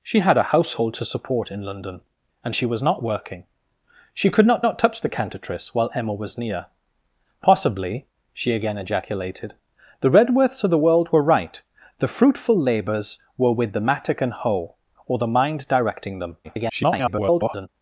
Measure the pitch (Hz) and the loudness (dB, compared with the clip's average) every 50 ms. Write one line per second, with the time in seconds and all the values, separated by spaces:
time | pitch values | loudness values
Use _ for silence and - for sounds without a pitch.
0 | _ - - 220 180 190 147 120 101 - - 160 170 - - - 117 113 - - | _ 2 2 4 4 6 4 4 4 4 4 2 2 2 -2 -2 -2 -4 -2 -6
1 | 117 - - 120 - - 135 117 104 - 98 104 101 98 101 98 95 98 90 90 | -6 -4 -4 -6 -4 -2 -2 -2 -2 -4 -8 -10 -8 -8 -10 -8 -8 -10 -10 -10
2 | _ _ _ _ _ _ _ _ _ 120 110 - 131 117 117 110 131 151 185 151 | _ _ _ _ _ _ _ _ _ -4 -2 -2 0 0 0 0 0 0 0 0
3 | 127 113 107 98 - - 95 90 - _ _ _ _ _ _ _ _ _ _ - | -2 -4 -4 -4 -4 -10 -14 -14 -14 _ _ _ _ _ _ _ _ _ _ -20
4 | _ _ _ - - 233 - - 208 226 240 - - 226 - - - - - - | _ _ _ 0 0 2 4 4 4 4 4 2 0 -2 0 2 0 0 0 -2
5 | - 135 - - 110 - - 95 - - 92 85 - - _ 120 113 117 - 131 | -6 -6 -4 -4 -6 -6 -6 -12 -8 -8 -8 -8 -8 -4 _ -2 -2 -2 -2 -4
6 | 113 110 104 101 107 101 - - 120 113 98 87 - _ _ _ _ _ _ _ | -4 -4 -4 -6 -6 -8 -8 -8 -6 -6 -6 -8 -8 _ _ _ _ _ _ _
7 | _ _ _ _ _ _ _ _ - - 196 - - 143 101 95 92 90 101 131 | _ _ _ _ _ _ _ _ 4 4 4 4 4 -2 -2 -2 -4 -4 -6 -8
8 | _ _ _ _ _ _ _ - - - 117 110 107 107 104 101 95 - 107 95 | _ _ _ _ _ _ _ -4 -2 -2 0 0 -2 -2 -4 -4 -4 -2 -4 -4
9 | - - 107 95 92 92 - - - 104 - _ _ _ _ _ _ _ _ _ | -2 -4 -6 -4 -4 -6 -8 -10 -12 -12 -14 _ _ _ _ _ _ _ _ _
10 | - 135 135 196 240 247 240 262 269 254 - - - 190 170 151 151 165 165 170 | 2 6 6 6 6 6 4 2 2 2 0 -2 0 2 2 4 4 4 4 4
11 | 170 - - 156 143 156 156 117 85 - - - _ _ _ _ - - _ _ | 2 4 2 2 4 4 2 2 0 -6 -14 -18 _ _ _ _ -20 -20 _ _
12 | - 123 - - 233 277 269 - - - 226 185 139 127 117 107 98 101 107 107 | -6 -4 2 4 4 4 4 2 0 2 2 2 4 2 2 0 0 -2 -2 -2
13 | 104 - - _ _ _ _ - 127 120 117 117 120 107 95 110 107 123 139 139 | -2 -4 -6 _ _ _ _ 2 2 2 4 2 -2 -2 -2 -2 0 0 -2 0
14 | - - 143 - 135 123 - - - 117 104 92 85 - _ _ _ _ _ _ | -2 -4 -2 -2 -2 -4 -4 -4 -2 -2 -2 -2 -4 -8 _ _ _ _ _ _
15 | _ - 127 110 117 117 117 123 135 151 156 139 - _ 135 127 120 107 - - | _ -4 -2 -2 -2 0 2 2 2 0 -2 -8 -4 _ 0 0 0 0 -4 -6
16 | - 101 95 92 87 85 85 _ _ - _ 107 113 113 - - - 151 - 104 | -12 -10 -8 -8 -8 -10 -10 _ _ -12 _ -6 -6 -6 -4 0 0 0 0 0
17 | 107 101 92 101 101 98 175 170 - - - 101 95 - _ _ | -2 -2 -2 0 0 2 2 2 0 -4 -6 -8 -12 -14 _ _